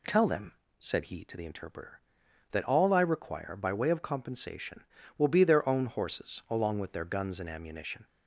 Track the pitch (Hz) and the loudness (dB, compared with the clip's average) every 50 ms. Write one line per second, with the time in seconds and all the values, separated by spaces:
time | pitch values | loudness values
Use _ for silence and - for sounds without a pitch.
0 | _ - - 214 226 156 90 82 104 - _ _ _ _ _ _ - - - 87 | _ 2 4 4 4 4 0 -2 -6 -14 _ _ _ _ _ _ -4 0 0 0
1 | 76 - 92 82 - - - 87 85 82 78 - - 82 _ - - - - - | -2 -4 -10 -12 -10 -12 -12 -10 -10 -10 -10 -10 -12 -12 _ -14 -14 -14 -18 -20
2 | _ _ _ _ _ _ _ _ _ _ - 202 - - 131 151 185 196 196 180 | _ _ _ _ _ _ _ _ _ _ -2 -2 0 2 4 4 4 4 4 4
3 | 180 165 165 156 - - - 80 82 - 87 101 98 95 98 104 123 156 170 156 | 4 2 2 -2 -2 -10 -10 -10 -8 -10 -8 -4 -2 -2 0 0 2 0 0 0
4 | - - 147 135 - - 127 - - - - - - - - - - _ _ - | -2 -6 -6 -6 -6 -8 -8 -8 -8 -8 -8 -10 -10 -12 -12 -16 -20 _ _ -20
5 | - - _ - 147 139 143 185 185 160 156 151 - 135 131 131 127 - - - | -20 -20 _ 2 2 6 8 6 8 8 8 6 6 2 0 0 0 -2 -4 -4
6 | 95 90 - - - - - - _ _ 113 113 110 107 107 104 98 92 - 85 | -4 -4 -4 -8 -10 -12 -14 -14 _ _ -2 0 0 0 0 -2 -4 -6 -6 -8
7 | 85 87 98 98 98 95 90 87 90 82 80 80 82 80 78 80 78 - - - | -6 -4 -4 -4 -2 -4 -6 -6 -8 -8 -8 -8 -10 -10 -10 -10 -8 -10 -10 -10
8 | - _ _ _ _ | -14 _ _ _ _